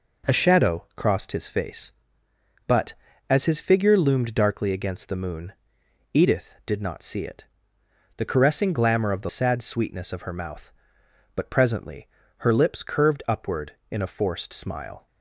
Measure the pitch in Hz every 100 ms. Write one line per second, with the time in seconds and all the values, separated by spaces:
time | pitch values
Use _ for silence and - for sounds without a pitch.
0 | _ _ - 127 180 180 107 85 _ -
1 | 110 95 - 87 - 101 - - - _
2 | _ _ _ _ _ _ - 120 - -
3 | _ _ _ 135 - 156 - 190 202 208
4 | 143 135 117 113 104 - 101 95 98 90
5 | - 92 92 80 87 - _ _ _ _
6 | _ 139 165 92 - - - 104 98 -
7 | - 107 80 - _ _ _ _ _ _
8 | _ - 110 131 139 - 196 139 117 113
9 | 107 98 98 - 127 123 - 120 110 90
10 | 90 90 - 87 85 71 - _ _ _
11 | _ _ _ - - - 127 113 - 71
12 | - _ _ _ 120 117 165 - - -
13 | 151 143 - 110 - 82 73 _ _ -
14 | 98 - 98 82 - - 98 76 58 50
15 | _ _